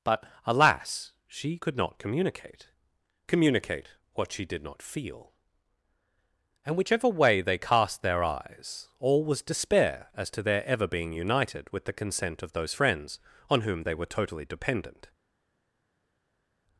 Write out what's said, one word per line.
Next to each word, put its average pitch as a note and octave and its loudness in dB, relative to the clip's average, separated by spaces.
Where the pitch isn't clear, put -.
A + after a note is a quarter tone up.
But, A2 2
alas! A#2+ 4
she E3 -6
could D3+ -4
not G2 -2
communicate - -6
communicate B2+ 2
what - -4
she G2 -8
did D#2+ -6
not - -12
feel; - -12
and D#3 -2
whichever A#3 2
way C3+ 6
they F#2 0
cast - 2
their F2 2
eyes, - -8
all C#3+ 2
was D3 -2
despair D3+ 0
as G2 -6
to G#2 -8
their G2+ 2
ever A#2 0
being E2 -4
united F2 -2
with G2 -6
the - -6
consent F#2 -6
of E2+ -12
those E2 -4
friends E2+ -2
on B2+ 4
whom F#2 -2
they E2 -2
were E2+ -4
totally F2 -4
dependent. - -8